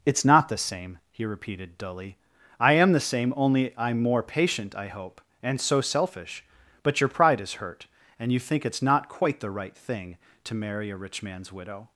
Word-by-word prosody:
"It's 145 -1 +2
not 150 +1 +8
the 110 - -4
same," 90 -1 -5
he 115 - -7
repeated 95 -4 -10
dully. 95 0 -11 0.4
"I 145 - +7
am 180 +4 +7
the 160 - +5
same 125 -1 -1
only 135 -2 +2
I'm 115 0 -1
more 120 -1 +2
patient, 120 - -1
I 100 - -8
hope, 95 -2 -14 0.2
and 130 +1 -2
so 140 -2 +3
selfish. 145 +8 -3 0.4
But 145 0 +1
your 135 - +4
pride 160 +2 +5
is 100 - -8
hurt, - - -12 0.3
and 115 +2 -3
you 125 - +2
think 150 +4 -3
it's - - -4
not 140 +2 +3
quite 145 0 -1
the 105 -6 -7
right 95 -1 -10
thing 95 -9 -9 0.3
to 115 - -7
marry 105 -1 -6
a 100 - -9
rich 95 0 -10
man's 95 -3 -12
widow. 100 +4 -14
115 Hz, 200 wpm, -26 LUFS, 100-135 Hz, 0.4 s, not